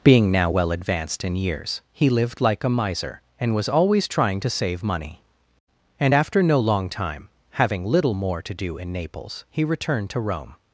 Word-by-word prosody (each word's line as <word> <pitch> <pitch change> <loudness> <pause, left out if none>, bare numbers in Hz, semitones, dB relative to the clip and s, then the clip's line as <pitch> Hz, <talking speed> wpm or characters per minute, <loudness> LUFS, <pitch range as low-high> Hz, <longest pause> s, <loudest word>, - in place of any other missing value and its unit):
Being 120 -8 +9
now 90 -2 +3
well 85 -1 +1
advanced 85 0 -3
in 90 -1 -2
years, 90 -5 -3
he 145 - +3
lived 120 -1 0
like 110 -4 +2
a 130 - +1
miser, 105 -7 -2 0.2
and 115 -2 0
was 105 -1 0
always 190 +6 +4
trying 95 -1 +1
to 125 - -2
save 90 -6 -2
money; 85 -8 -5 0.8
and 140 0 +5
after 155 +8 +4
no 155 -5 +5
long 105 -5 +1
time, - - -6 0.2
having 95 -4 +1
little 135 - +2
more 95 -4 -3
to - - -8
do 90 -4 -6
in 90 0 -9
Naples, 90 -3 -9
he 155 - -2
returned 155 -9 -2
to - - -3
Rome. 100 - -5
105 Hz, 190 wpm, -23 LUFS, 90-130 Hz, 0.8 s, Being